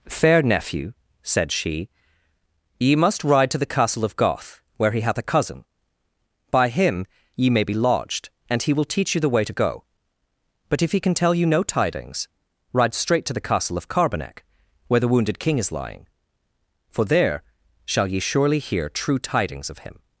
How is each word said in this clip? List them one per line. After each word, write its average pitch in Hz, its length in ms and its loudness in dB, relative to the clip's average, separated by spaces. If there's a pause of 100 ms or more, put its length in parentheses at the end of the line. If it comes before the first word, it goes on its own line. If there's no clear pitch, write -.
"Fair 160 340 4
nephew," 95 520 -2 (300)
said - 280 -2
she, 80 380 -4 (880)
"ye 135 160 4
must 170 280 0
ride 135 280 4
to - 60 -4
the 139 140 -4
Castle 117 320 0
of 107 120 -4
Goth, - 460 -2 (160)
where 107 140 2
he 113 100 -2
hath - 160 -2
a - 140 -6
cousin; 78 320 -2 (880)
by 127 200 4
him 113 360 0 (300)
ye 127 140 2
may 113 140 4
be 101 100 -2
lodged, 110 560 -2 (200)
and 120 140 -2
he 147 100 0
will 147 120 0
teach - 300 -2
you 165 60 0
the 147 80 2
way 117 140 2
to - 100 -6
go; 78 300 -2 (840)
but 143 120 0
if 170 100 0
he 202 80 2
can 180 140 2
tell 175 220 2
you 175 100 2
no 160 180 2
tidings, 78 640 -4 (460)
ride 120 200 2
straight - 320 0
to - 80 -6
the 110 80 -4
Castle - 360 -2
of - 120 -8
Carbonek, 110 540 -4 (440)
where 120 120 2
the 120 80 2
wounded 120 320 2
king 156 180 0
is 107 140 -4
lying, 58 360 -10 (840)
for 113 160 -2
there 104 380 0 (420)
shall 101 220 0
ye 95 120 -2
surely 143 400 0
hear 85 300 -4
true - 300 -2
tidings 80 500 -4
of 73 100 -14
him." - 220 -18 (180)